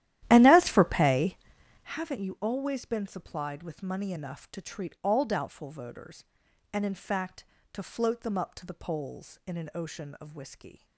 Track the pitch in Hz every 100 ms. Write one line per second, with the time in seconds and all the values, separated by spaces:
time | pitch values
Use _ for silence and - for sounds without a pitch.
0 | _ _ - 233 254 349 - - 170 -
1 | 147 131 180 - - _ _ _ - -
2 | 330 - 190 - 214 262 277 269 - 220
3 | 202 175 - 160 147 147 170 - 190 190
4 | 202 170 143 135 - - - - 175 -
5 | 196 226 254 185 139 - 139 156 120 -
6 | - - _ _ _ _ _ 208 202 196
7 | - 190 185 - - _ _ - - -
8 | 226 233 226 190 - - 180 170 - 156
9 | 135 123 - - - 170 160 170 160 -
10 | 143 - 151 156 135 - - - _